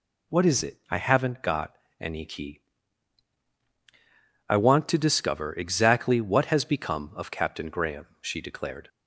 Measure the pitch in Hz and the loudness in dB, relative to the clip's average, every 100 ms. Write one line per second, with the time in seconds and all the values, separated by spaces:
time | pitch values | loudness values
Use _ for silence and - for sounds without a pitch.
0 | _ _ _ 165 180 135 71 - _ 90 | _ _ _ 2 4 2 -2 -10 _ -4
1 | - 131 127 120 - 78 80 _ _ _ | 2 2 2 -4 -2 -2 -4 _ _ _
2 | 82 78 78 - 71 73 _ _ _ _ | -8 -8 -10 -10 -12 -14 _ _ _ _
3 | _ _ _ _ _ _ _ _ _ _ | _ _ _ _ _ _ _ _ _ _
4 | _ _ _ _ _ 104 113 143 147 160 | _ _ _ _ _ 4 6 4 2 0
5 | 151 - - 73 76 82 85 - 113 120 | 2 0 -2 -4 -6 -6 -6 4 4 4
6 | - 120 104 110 147 156 - 139 - 78 | 4 0 4 2 4 0 0 -4 -2 -6
7 | 73 - - - 80 - 80 87 80 73 | -6 -10 -10 -4 -4 -4 -8 -4 -4 -4
8 | 73 _ - 80 - - 71 67 - _ | -16 _ -10 -10 -10 -8 -10 -10 -18 _